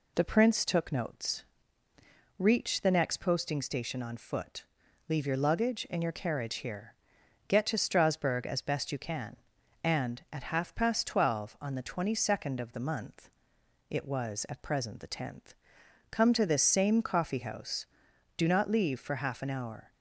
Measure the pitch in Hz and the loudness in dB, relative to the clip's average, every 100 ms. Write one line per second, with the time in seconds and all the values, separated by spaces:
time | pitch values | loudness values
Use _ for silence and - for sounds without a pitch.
0 | _ - 175 214 226 - - 175 - 135 | _ 0 4 8 6 6 2 0 0 -4
1 | 117 - - - - _ _ _ _ _ | -4 -6 -8 -8 -12 _ _ _ _ _
2 | - _ _ - 190 240 - - 190 180 | -20 _ _ 0 4 4 0 0 4 4
3 | 160 - - 175 - 147 - 131 120 131 | 2 0 0 0 0 -4 -2 -4 -4 -6
4 | 120 117 - 123 - - - _ _ _ | -6 -8 -6 -6 -6 -14 -18 _ _ _
5 | - 160 139 135 143 170 240 240 - 170 | -2 -2 0 2 2 2 0 -2 -6 -2
6 | 165 - 175 147 117 - 127 104 107 _ | -2 -2 -2 -2 -4 -6 -6 -8 -12 _
7 | _ _ _ _ _ 202 208 220 - 185 | _ _ _ _ _ 2 2 -2 2 4
8 | 160 151 139 123 - 135 - 143 - 139 | 4 2 -2 -2 -2 -6 -2 -2 -2 -8
9 | - 160 107 - _ _ _ _ 165 156 | -6 -8 -8 -12 _ _ _ _ 0 2
10 | 123 120 - 147 - 165 - - 233 220 | 0 -4 -8 -10 -4 -4 -4 0 0 0
11 | - 202 143 110 104 - 143 131 - - | -2 2 2 2 -6 -8 -6 -4 -6 -4
12 | 190 220 - 202 151 127 117 117 135 139 | -2 0 0 0 0 -4 -6 -4 -4 -4
13 | - - - _ _ _ _ _ _ 147 | -6 -16 -20 _ _ _ _ _ _ -6
14 | 139 135 117 104 - 127 - 143 120 - | -4 -4 -4 -6 -8 -10 -4 -2 -2 -8
15 | 143 - 135 - - - _ - - _ | -12 -8 -8 -10 -20 -20 _ -20 -20 _
16 | _ - 233 233 190 147 - - 202 226 | _ 2 4 4 4 4 4 4 4 2
17 | - 175 160 127 110 113 - - - _ | 2 0 0 -4 -4 -10 -8 -8 -8 _
18 | _ _ _ - 165 185 208 220 170 131 | _ _ _ 0 2 4 2 2 2 -2
19 | - 131 135 120 135 135 120 110 - _ | -4 -4 -4 -4 -4 -4 -6 -10 -16 _